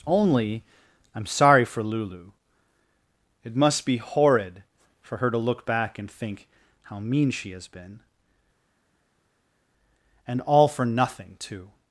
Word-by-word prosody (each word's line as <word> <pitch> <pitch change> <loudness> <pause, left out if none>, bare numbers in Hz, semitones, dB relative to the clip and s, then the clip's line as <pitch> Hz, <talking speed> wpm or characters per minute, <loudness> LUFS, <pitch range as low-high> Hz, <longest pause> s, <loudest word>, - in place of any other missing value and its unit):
Only, 130 - +1 0.5
I'm 110 -1 -10
sorry 140 +1 +6
for 115 0 -7
Lulu. 100 -4 -8 1.1
It 115 0 -14
must 150 +2 +2
be 130 - 0
horrid 115 - +1 0.4
for - - -11
her 125 -1 -1
to 115 - -2
look 120 +1 -3
back 115 -3 -3
and 100 -1 -11
think 100 -4 -12 0.4
how 105 - -15
mean 130 +6 0
she 100 -4 -8
has 90 -1 -15
been, 95 +5 -20 2.2
and 125 +1 -5
all 145 +1 +6
for 145 -4 -4
nothing, 115 -5 -3
too!" 100 -1 -13
115 Hz, 130 wpm, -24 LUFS, 100-130 Hz, 2.2 s, sorry